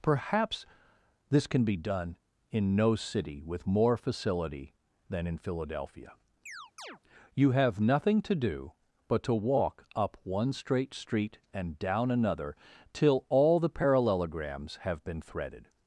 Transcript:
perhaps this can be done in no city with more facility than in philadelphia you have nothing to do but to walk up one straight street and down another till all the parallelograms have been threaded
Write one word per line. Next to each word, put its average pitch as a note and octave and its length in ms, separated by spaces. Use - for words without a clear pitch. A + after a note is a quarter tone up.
perhaps G3+ 640
this C#3 180
can B2+ 160
be G#2+ 140
done F2 400
in G2 240
no A2 200
city D#2 460
with E2 260
more A2 300
facility E2+ 800
than F2 160
in E2+ 100
philadelphia D#2 760
you C3+ 180
have B2 280
nothing D3 420
to G#3 120
do E2+ 380
but A2+ 160
to B2+ 120
walk A2 500
up G#2 300
one G#2 280
straight C3 400
street - 460
and F2 240
down G#2 320
another F#2 460
till C#3+ 380
all D3+ 280
the D#3+ 120
parallelograms E2+ 1080
have F2 240
been E2 180
threaded C#2 460